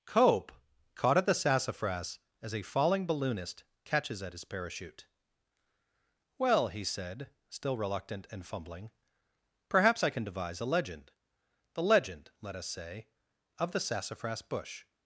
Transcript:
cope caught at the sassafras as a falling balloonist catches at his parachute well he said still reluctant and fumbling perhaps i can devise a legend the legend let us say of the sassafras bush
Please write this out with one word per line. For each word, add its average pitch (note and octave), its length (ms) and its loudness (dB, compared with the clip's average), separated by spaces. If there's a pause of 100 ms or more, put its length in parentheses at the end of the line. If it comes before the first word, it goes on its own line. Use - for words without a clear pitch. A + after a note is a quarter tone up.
cope F#3+ 460 6 (440)
caught C3+ 220 4
at F#3 80 4
the F#3+ 80 4
sassafras A2 840 0 (220)
as G#2+ 120 -8
a G#2+ 80 -2
falling F3 440 2
balloonist C3+ 580 -2 (200)
catches A#2+ 380 -2
at F2+ 120 -8
his F2 100 -14
parachute - 640 -10 (1300)
well A3+ 300 4
he G2+ 160 -6
said G2 480 -6 (180)
still C3 280 -2
reluctant G2 540 -4
and F#2+ 140 -10
fumbling F2+ 460 -10 (800)
perhaps G3+ 340 6
i D#3+ 60 2
can B2 140 -2
devise F2+ 360 -6
a A#2 60 -2
legend A2+ 460 -2 (640)
the E3 80 -2
legend B2 480 2 (100)
let G2 140 -8
us F#2 120 -8
say F2+ 400 -10 (520)
of F3+ 120 -2
the G3 80 -2
sassafras A2+ 640 -4
bush - 440 -8 (200)